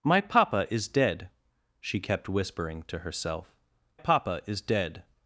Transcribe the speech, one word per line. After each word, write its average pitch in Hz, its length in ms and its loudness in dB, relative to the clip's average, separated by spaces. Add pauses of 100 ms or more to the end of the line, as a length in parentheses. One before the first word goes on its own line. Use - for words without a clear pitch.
"My 170 160 6
papa 202 520 2
is 110 160 -2
dead!" 95 420 0 (500)
she - 200 -4
kept - 280 -2
whispering 87 560 -2
to - 160 -8
herself. 82 560 -6 (400)
"Papa 117 520 0
is 104 120 -4
dead!" 98 440 -2 (220)